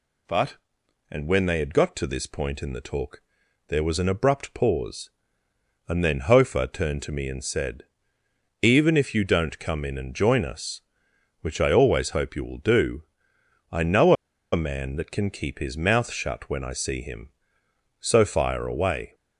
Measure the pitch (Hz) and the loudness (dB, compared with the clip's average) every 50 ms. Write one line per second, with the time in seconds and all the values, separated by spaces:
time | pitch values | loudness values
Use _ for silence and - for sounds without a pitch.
0 | _ _ _ _ _ - 85 90 131 - - _ _ _ _ _ _ _ _ _ | _ _ _ _ _ -2 0 0 0 -2 -6 _ _ _ _ _ _ _ _ _
1 | _ _ - 76 73 76 92 98 95 90 85 80 73 69 - - 170 - _ - | _ _ -8 -8 -2 2 2 2 4 2 0 0 -2 0 2 0 0 0 _ -8
2 | 85 69 65 65 - - - - 73 69 69 - - 71 64 60 - - - 71 | -6 -4 -4 -6 -8 -8 -6 -6 -4 -4 -4 -6 -6 -8 -8 -8 -8 -6 -6 -6
3 | 62 - - - _ _ _ _ _ _ _ _ _ _ - 76 78 82 80 90 | -6 -6 -10 -20 _ _ _ _ _ _ _ _ _ _ -2 0 0 0 0 0
4 | 90 92 95 104 - 135 139 - - - _ - 127 117 87 69 58 50 - - | 0 0 0 2 2 2 2 0 -6 -16 _ 0 0 2 2 0 -4 -8 -10 -14
5 | - _ _ _ _ _ _ _ _ _ _ _ _ _ _ _ _ - 87 87 | -16 _ _ _ _ _ _ _ _ _ _ _ _ _ _ _ _ -4 -2 0
6 | 87 78 73 69 67 - 120 131 131 - - 67 65 64 - - 90 76 73 73 | 2 2 0 0 4 6 6 6 6 4 0 -4 -4 -4 -4 -4 -2 -2 -2 -4
7 | - - 76 69 69 65 65 64 - - - - 69 62 58 71 - _ _ _ | -6 -6 -6 -6 -6 -6 -6 -8 -8 -6 -6 -4 -6 -6 -8 -12 -20 _ _ _
8 | _ _ _ _ _ _ _ _ _ _ _ _ - 113 123 143 151 160 160 151 | _ _ _ _ _ _ _ _ _ _ _ _ 4 6 6 6 6 4 4 2
9 | 135 - - 110 101 - 98 85 82 76 - - - - 82 76 73 71 69 67 | 0 0 -2 -2 2 4 2 2 2 -2 -6 -8 -6 -4 -4 -4 -4 -6 -6 -6
10 | 65 65 65 - 95 110 131 127 85 64 - - - - - - _ _ _ _ | -8 -10 -2 0 2 2 4 2 0 -4 -8 -10 -12 -12 -12 -14 _ _ _ _
11 | _ _ _ _ _ _ _ _ - 80 - - 82 71 80 110 139 120 85 69 | _ _ _ _ _ _ _ _ -10 -8 -2 0 2 4 6 6 6 6 4 2
12 | 64 - - 78 69 - - 73 64 60 64 64 - 104 117 113 78 62 60 73 | 0 -2 -2 -2 -4 -2 -4 -8 -8 -8 -10 -4 0 2 4 4 2 0 -4 -10
13 | - _ _ _ _ _ _ _ _ _ _ _ _ _ - 85 82 82 90 110 | -14 _ _ _ _ _ _ _ _ _ _ _ _ _ -4 -2 0 2 4 4
14 | 151 180 170 - _ _ _ _ _ _ - 85 78 73 69 67 67 67 69 78 | 6 6 4 2 _ _ _ _ _ _ -2 -2 -2 -2 -4 -4 -6 -6 -6 -6
15 | 82 - - - 104 98 - - - 71 67 - 78 67 65 78 82 95 113 120 | -6 -6 -4 -4 -4 -4 -4 -4 -6 -6 -6 -6 -8 -6 -4 -2 0 2 2 2
16 | 117 - - - - 71 58 - - _ 73 67 65 64 62 - - - 67 62 | 0 -2 -8 -6 -6 -6 -6 -8 -6 _ -6 -6 -6 -8 -8 -6 -6 -4 -6 -6
17 | 58 69 60 55 57 - _ _ _ _ _ _ _ _ _ _ _ _ _ _ | -6 -10 -12 -12 -14 -18 _ _ _ _ _ _ _ _ _ _ _ _ _ _
18 | - - - 117 107 - - 90 69 64 65 62 62 62 60 71 92 95 78 58 | -4 2 4 4 4 4 2 0 0 0 -2 -4 -4 -4 -2 0 0 0 0 -2
19 | 55 - _ _ _ _ _ | -6 -12 _ _ _ _ _